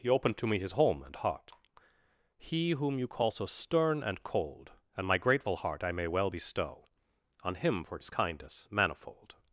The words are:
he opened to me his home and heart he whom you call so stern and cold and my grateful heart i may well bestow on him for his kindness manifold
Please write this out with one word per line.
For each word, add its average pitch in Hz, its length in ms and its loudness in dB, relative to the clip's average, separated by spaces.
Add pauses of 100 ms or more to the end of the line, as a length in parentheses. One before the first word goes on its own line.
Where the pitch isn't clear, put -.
he 120 80 0
opened 123 280 4
to 123 100 -2
me 107 100 2
his 92 140 -2
home 98 320 2
and 67 120 -16
heart - 360 -2 (840)
he 165 340 -2
whom 139 300 0
you 123 80 -2
call 113 240 0
so 101 140 -4
stern 160 560 2
and 98 200 -4
cold 76 480 -2 (260)
and 95 80 -4
my 95 140 4
grateful 123 380 2
heart 78 260 -4
i 90 80 0
may 87 160 -2
well 92 240 2
bestow 87 560 -4 (600)
on 90 120 -2
him 117 260 0
for - 160 -10
his - 120 -10
kindness - 640 -4
manifold - 640 -2 (160)